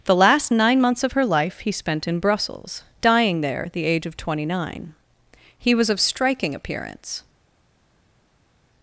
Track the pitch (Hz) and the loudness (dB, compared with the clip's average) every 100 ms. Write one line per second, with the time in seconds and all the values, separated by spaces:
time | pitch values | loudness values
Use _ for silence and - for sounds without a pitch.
0 | - 180 190 294 - 226 220 262 254 240 | 2 6 6 4 2 2 4 4 2 0
1 | 254 269 254 156 160 - 214 - - 156 | -2 0 2 0 0 -4 -6 -4 -4 -4
2 | 170 170 196 208 - - - - - _ | -2 -2 0 0 -4 -10 -14 -18 -18 _
3 | 226 233 226 165 143 127 165 175 156 165 | 2 2 2 0 -2 -4 -6 -4 -2 -2
4 | 165 160 - 151 151 180 160 - 160 - | -4 -8 -6 -4 -4 -4 -6 -8 -14 -18
5 | _ _ _ _ - _ 240 233 220 202 | _ _ _ _ -20 _ 2 4 2 2
6 | - - 262 262 170 135 - - 53 - | -2 0 -2 0 -4 -6 -8 -8 -10 -14
7 | - - _ _ _ _ _ _ _ _ | -14 -14 _ _ _ _ _ _ _ _
8 | _ _ _ _ _ _ _ _ | _ _ _ _ _ _ _ _